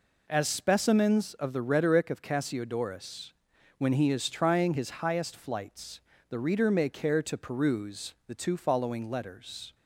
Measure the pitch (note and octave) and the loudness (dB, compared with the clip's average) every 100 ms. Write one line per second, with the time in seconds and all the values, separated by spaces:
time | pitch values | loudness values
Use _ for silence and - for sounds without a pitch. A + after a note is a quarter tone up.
0 | _ _ _ D3+ D3 - - G3+ - G#3+ | _ _ _ 0 0 -2 2 2 4 4
1 | G#3 G#3+ G3+ - C#3 C3 A#2+ C#3+ E3 E3 | 4 2 0 -6 -4 -4 2 2 6 4
2 | E3 C#3+ - C#3+ - C3 A#2 A#2 A2+ F#2 | 4 -8 -2 -4 -2 -6 -4 -4 -4 -6
3 | - - - _ _ _ _ _ C3+ C3 | -14 -16 -18 _ _ _ _ _ 2 4
4 | D3 C3 - - E3 F3 F3 C#3+ A#2+ - | 4 2 -4 0 2 4 2 0 -4 -4
5 | E3 E3+ D#3+ - - A2 G2 - - - | -2 -2 -6 -10 -8 -8 -8 -16 -18 -18
6 | _ _ _ A#2+ C#3 G3+ A3 F#3+ C#3+ - | _ _ _ -4 0 2 4 4 2 0
7 | D#3 D#3 D3+ C#3 - B2+ D3 A2+ G#2 G2+ | 0 0 0 -8 -6 0 2 2 -4 -12
8 | - _ - A#2+ - F3 - B2+ B2 A#2 | -14 _ -16 -6 -2 -2 0 0 0 -4
9 | A2+ B2 G2+ F#2 - - - _ | -4 -6 -8 -14 -16 -16 -16 _